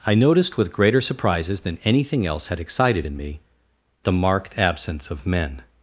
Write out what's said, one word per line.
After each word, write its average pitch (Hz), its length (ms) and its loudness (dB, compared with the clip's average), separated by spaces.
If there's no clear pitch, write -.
I 107 100 2
noticed 160 420 4
with 98 140 0
greater 110 300 4
surprises 92 600 -2
than 85 220 -8
anything 131 420 2
else 76 240 -4
had 87 140 -6
excited 98 460 0
in 73 140 -6
me, 73 260 -10
the 98 80 0
marked 95 460 0
absence 85 520 -2
of - 160 -8
men. 80 380 -2